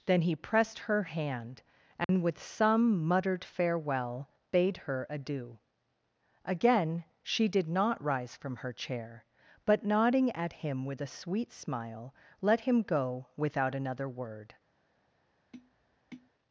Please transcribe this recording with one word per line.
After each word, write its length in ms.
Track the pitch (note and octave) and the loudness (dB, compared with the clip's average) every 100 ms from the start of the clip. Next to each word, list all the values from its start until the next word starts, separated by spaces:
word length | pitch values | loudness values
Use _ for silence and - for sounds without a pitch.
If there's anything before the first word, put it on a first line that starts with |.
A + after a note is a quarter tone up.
Then 160 | - F3+ | 4 4
he 140 | E3+ | 4
pressed 440 | D#3 - A3 A3 - | 0 0 2 2 -4
her 240 | - G#3 | -2 -2
hand, 580 | E3 D#3+ D3 B2+ A#2 C3 _ _ _ - | 0 -4 -2 -4 -8 -14 _ _ _ -6
and 240 | F3 F#3 | 0 2
with 180 | E3+ E3 | 2 -2
some 640 | - - A3 A3 A#3 F#3+ | -16 2 4 6 4 4
muttered 380 | D#3 F#3 F#3 F#3 | 4 2 2 -2
farewell, 840 | - - F3 E3+ D3 C3 B2 B2 C#3+ _ _ | -4 -2 0 0 0 -2 -2 -6 -10 _ _
bade 260 | F3+ F3+ F3+ | 4 4 0
her 280 | - C3 B2+ | -6 -6 -4
adieu. 500 | D3 C3+ C#3+ A#2+ A2+ _ _ _ _ _ _ _ _ | -8 -6 -6 -6 -14 _ _ _ _ _ _ _ _
Again 600 | - F3+ A#3 A#3+ D#3+ E3 - _ | -6 2 4 4 2 -4 -8 _
she 240 | - - A3 | -8 0 2
did 220 | F#3+ D#3+ | 2 0
not 340 | F3+ G#3+ B3+ | 0 0 0
rise 320 | D3 C3 B2 | -2 -2 -4
from 220 | - - B2+ | -10 -10 -8
her 160 | B2+ | -8
chair, 520 | A#2+ - B2 A2+ A#2 _ _ _ _ | -8 -6 -6 -8 -16 _ _ _ _
but 200 | - G#3 | 2 2
nodding 460 | G3+ G#3+ A#3 C4 B3+ | 4 4 4 4 2
at 220 | D#3 E3+ | 0 -6
him 340 | - D#3 C3 | -4 -4 -4
with 160 | C3 C3+ | -4 -6
a 60 | C#3 | -8
sweet 460 | - E3+ G3+ A#3+ | -10 -4 -4 -4
smile, 600 | - - B2 A2+ A2 B2 _ - _ | -10 -6 -6 -6 -10 -14 _ -20 _
let 200 | G3 A3+ | 2 2
him 220 | - A#3+ | 4 2
go 440 | G#3 D#3 B2+ B2+ C3 - | 2 0 0 -4 -10 -4
without 380 | D3+ C#3+ C3 | -2 0 0
another 340 | C3+ C3+ B2+ C#3 | 0 -4 -4 -8
word. 460 | B2 A#2+ G#2+ G#2 - _ _ _ _ _ _ _ _ _ - _ _ _ _ _ B3 _ _ _ | -8 -10 -10 -16 -20 _ _ _ _ _ _ _ _ _ -20 _ _ _ _ _ -20 _ _ _